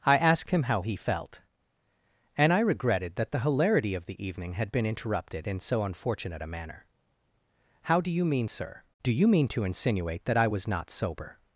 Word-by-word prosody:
I 140 0 +7
asked 165 +1 +4
him 180 -4 +2
how 120 -6 0
he 110 +2 -4
felt; 95 - -5 1.0
and 150 +3 +6
I 195 - +5
regretted 120 - 0
that 115 +5 -3
the 145 - 0
hilarity 145 - +2
of 85 -2 -7
the 95 +2 -10
evening 90 -2 -7
had 105 +2 -4
been 120 -3 0
interrupted 110 -7 -4
in 95 -2 -4
so 110 +3 0
unfortunate 95 -3 -5
a 75 - -7
manner. 80 -1 -11 1.0
"How 165 +1 +4
do 180 0 -3
you 175 +1 0
mean, 135 -9 +1
sir? 110 - -4 0.2
Do 125 - +1
you 185 - +4
mean 165 - +5
to 110 +1 -2
insinuate 90 -3 -1
that 120 -1 +2
I 115 -1 +5
was 105 -1 -4
not 90 -6 -4
sober?" - - -4
110 Hz, 195 wpm, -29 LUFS, 95-145 Hz, 1.0 s, I